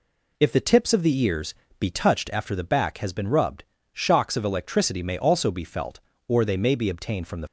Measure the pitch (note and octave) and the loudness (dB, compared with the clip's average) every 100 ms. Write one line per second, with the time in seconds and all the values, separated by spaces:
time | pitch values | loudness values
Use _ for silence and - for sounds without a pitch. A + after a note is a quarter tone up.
0 | _ _ _ _ D3 C3+ - A#3 - G#3+ | _ _ _ _ 2 2 4 4 4 2
1 | E3 C3+ A2+ D#2+ D2+ - _ _ F#2 - | 2 2 0 0 -6 -14 _ _ -4 0
2 | G3+ - - G#2 - F#2+ E2+ C#3 F2 - | 2 2 -2 -6 -4 -6 -2 0 -2 -4
3 | G#2 F2+ G2+ D3+ F2 D2 - _ _ - | -8 -6 -2 0 -2 -6 -20 _ _ -8
4 | - D#3+ A#2 B2+ G#2 F#2 - - - F#2 | 2 2 2 -2 -2 -2 -2 -2 -2 -4
5 | F2+ F2+ C#3+ F3 A2+ F2+ D#2+ - B1+ - | -4 0 0 2 0 -2 -6 -8 -8 -12
6 | _ _ - A#2+ G#2+ F#2+ A#2 C3+ G#2 E2+ | _ _ -2 0 2 0 0 0 -2 -4
7 | - G2+ E2+ F2 D#2 | -6 -6 -6 -8 -8